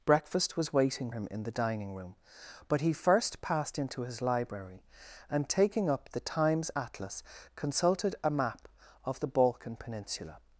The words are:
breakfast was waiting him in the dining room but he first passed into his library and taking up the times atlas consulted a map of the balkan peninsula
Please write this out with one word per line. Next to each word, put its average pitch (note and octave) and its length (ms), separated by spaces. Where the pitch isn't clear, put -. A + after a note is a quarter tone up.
breakfast - 540
was D#3+ 160
waiting C3+ 380
him A2+ 200
in G#2+ 120
the A2+ 80
dining A2 440
room F#2 200
but D3 120
he D#3+ 120
first - 480
passed D3+ 380
into C3 240
his A#2+ 180
library A#2+ 640
and D3 200
taking G3+ 400
up C#3 200
the - 100
times D#3 560
atlas A#2+ 480
consulted F3 680
a D3+ 80
map C3+ 360
of - 160
the C#3+ 80
balkan B2 480
peninsula F#2+ 640